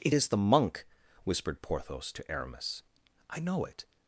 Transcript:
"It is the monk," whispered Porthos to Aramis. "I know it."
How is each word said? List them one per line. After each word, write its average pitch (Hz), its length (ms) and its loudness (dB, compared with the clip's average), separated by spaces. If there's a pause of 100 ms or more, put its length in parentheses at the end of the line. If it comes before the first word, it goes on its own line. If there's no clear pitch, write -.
"It 147 140 2
is 147 160 4
the 113 80 2
monk," 104 500 4 (380)
whispered - 360 -2
Porthos 71 520 -6
to - 180 -12
Aramis. 64 520 -8 (460)
"I 160 120 -8
know 175 240 -2
it." - 200 -14 (220)